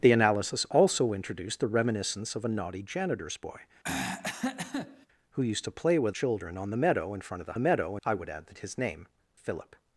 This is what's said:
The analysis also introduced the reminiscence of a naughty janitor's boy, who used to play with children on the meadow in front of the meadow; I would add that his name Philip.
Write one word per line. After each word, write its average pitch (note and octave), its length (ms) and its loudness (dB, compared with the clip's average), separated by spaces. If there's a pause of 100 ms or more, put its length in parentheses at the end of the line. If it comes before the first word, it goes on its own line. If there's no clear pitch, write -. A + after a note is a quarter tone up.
The B2 100 12
analysis G#2+ 600 4
also C#3+ 420 4
introduced G2 460 -8
the B2+ 80 0
reminiscence A2 680 0
of G#2+ 80 -6
a A#2+ 60 -2
naughty F#2+ 320 -4
janitor's A2 560 -4
boy, - 220 -12 (1700)
who C3+ 100 -2
used A2 220 -2
to - 60 -4
play E3 280 2
with G#2+ 180 0
children G2 460 -2
on G2 140 -4
the G2+ 60 -2
meadow A2+ 380 2
in F#2+ 80 -8
front F2+ 200 -10
of E2+ 60 -10
the F2+ 100 -8
meadow; A2+ 480 2
I A2+ 80 2
would F2 160 -4
add D#2+ 160 -10
that - 140 -20
his - 180 -10
name F2 300 -4 (260)
Philip. - 400 -8 (240)